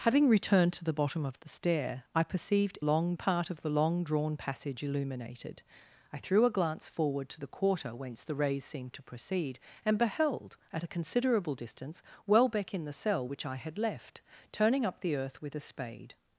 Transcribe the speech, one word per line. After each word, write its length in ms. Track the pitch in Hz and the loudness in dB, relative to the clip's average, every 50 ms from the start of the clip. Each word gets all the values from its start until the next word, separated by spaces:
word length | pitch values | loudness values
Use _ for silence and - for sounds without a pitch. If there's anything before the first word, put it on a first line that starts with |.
| - | 4
Having 240 | 233 226 285 294 262 | 6 6 6 8 8
returned 440 | 226 202 - - 202 185 175 175 - | 6 6 6 6 6 6 6 6 2
to 100 | - 165 | 0 -2
the 140 | 160 147 | -2 2
bottom 300 | 151 147 139 - 165 147 | 2 0 0 0 -2 -4
of 120 | 135 127 - | -4 -4 -8
the 80 | - - | -12 -12
stair, 560 | - - - 175 170 156 131 123 120 123 - _ _ | -12 -2 0 0 0 0 0 -4 -6 -6 -10 _ _
I 80 | - 165 | 2 2
perceived 560 | - - 170 - - 208 202 202 196 - - | 2 0 -4 0 2 2 4 4 2 -2 -2
long 340 | 151 147 151 160 170 175 175 | 0 2 2 2 2 0 -2
part 380 | - - 202 180 175 165 - | 0 0 0 0 0 -2 -4
of 100 | 170 - | -6 -4
the 80 | - 156 | -4 0
long 340 | 151 147 151 165 170 175 175 | 2 4 4 4 2 0 0
drawn 320 | 147 151 151 151 156 156 | 0 0 0 2 0 -2
passage 460 | - - 139 135 - - 147 131 120 | -4 -4 -6 -6 -4 -6 -6 -6 -4
illuminated. 800 | 147 143 139 139 139 135 135 123 120 - 123 - - - - - _ _ - - - - - - _ _ | -4 -2 -2 -2 -2 -2 -4 -6 -8 -10 -10 -10 -10 -10 -10 -12 _ _ -20 -20 -20 -20 -20 -20 _ _
I 60 | - | -12
threw 260 | - - - 185 208 240 | -10 -2 2 4 6 6
a 60 | 240 | 4
glance 400 | 214 196 175 160 156 - - - | 4 2 0 0 0 -4 -8 -8
forward 400 | - - 160 147 139 139 139 - | -2 0 0 0 0 -2 -4 -6
to 100 | - - | -8 -12
the 60 | 147 | -12
quarter 480 | - - - 190 196 190 165 - 120 113 | -12 -4 0 2 2 2 0 -4 -8 -8
whence 300 | 123 135 127 117 - - | -8 -8 -8 -8 -10 -6
the 100 | - 151 | -6 0
rays 320 | 135 147 143 139 139 - | 0 2 0 0 -2 -4
seemed 280 | - - 135 127 127 - | -6 -8 -8 -8 -10 -12
to 100 | - - | -14 -14
proceed, 560 | - 131 117 - - 190 185 160 135 123 - - - - - _ | -14 -12 -12 -6 -4 -2 -2 -2 -2 -6 -10 -16 -20 -20 -4 _
and 140 | 214 220 208 | 0 2 2
beheld, 580 | 240 214 - - 311 302 160 - 107 98 - _ _ _ - | 2 0 2 0 0 2 0 -2 -6 -12 -18 _ _ _ -6
at 80 | 160 | -6
a 120 | 170 - - | -6 -4 -4
considerable 600 | 175 160 - - 247 233 262 240 208 175 156 139 | -4 -4 0 0 2 2 4 2 2 2 -2 -4
distance, 480 | - 123 - - - 135 143 165 - _ - - - _ | -4 -6 -10 -10 -10 -10 -10 -10 -14 _ -20 -20 -14 _
Welbeck 480 | - 208 226 254 247 - 214 190 - - | 4 6 6 6 4 2 -2 -4 -4 -6
in 120 | 175 156 | -6 -6
the 80 | 147 139 | -6 -8
cell 340 | - - 220 196 143 127 | -4 0 0 0 0 -2
which 200 | 127 139 - - | -4 -6 -6 -6
I 120 | 139 131 | -6 -6
had 200 | 131 - 156 156 | -6 -8 -8 -4
left, 440 | 190 226 220 160 113 - - _ - _ _ - - - _ - | -2 -2 -2 -4 -6 -12 -16 _ -20 _ _ -20 -20 -20 _ 0
turning 320 | - 214 220 254 277 254 | 2 2 4 4 2 0
up 160 | 190 - - | -2 -4 -2
the 160 | - 175 151 | -2 -2 0
earth 240 | 135 135 135 - - | 0 -2 -4 -6 -8
with 120 | 156 143 - | -10 -6 -6
a 60 | 147 | -6
spade. 560 | - - - - 131 117 117 110 110 127 - _ _ _ _ | -8 -8 -8 -8 -8 -8 -8 -12 -14 -16 -18 _ _ _ _